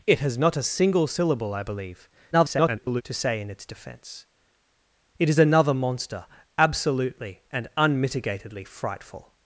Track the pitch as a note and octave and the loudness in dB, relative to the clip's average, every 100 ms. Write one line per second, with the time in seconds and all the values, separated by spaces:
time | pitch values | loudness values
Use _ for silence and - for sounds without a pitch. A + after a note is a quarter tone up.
0 | - D#3+ C#3+ A#2+ D#3+ D3+ - - F#3+ F#3 | 2 2 2 0 0 0 -4 2 2 4
1 | D3+ - E3+ C3 G#2+ G2+ G2+ G2+ F#2+ F2+ | 0 0 0 0 -2 -6 -6 -8 -8 -14
2 | _ _ _ E3 D#3 C3+ D#3+ A2 - B2 | _ _ _ 2 2 2 0 0 -2 -4
3 | - B2+ C3+ A2 G#2 G2 - - A#2+ B2 | -4 -4 -2 -2 -6 -12 -16 -16 -16 -18
4 | - - _ _ _ _ _ _ _ _ | -18 -20 _ _ _ _ _ _ _ _
5 | _ _ D#3+ D3+ D#3 D#3+ D3 C3 B2+ B2 | _ _ 2 6 6 6 4 0 -2 -4
6 | - G2 - - _ - D#3+ - D#3 C3 | -8 -12 -14 -20 _ 2 2 2 -2 0
7 | B2+ - G#2+ F#2 _ C3 A2+ - D#3 C3+ | -2 -6 -14 -14 _ -8 -6 0 2 2
8 | C3 C3+ A2 G2+ G#2+ G#2 F#2 - A2 G2 | 0 -2 -4 -6 -10 -14 -14 -8 -8 -8
9 | - - - _ | -14 -18 -20 _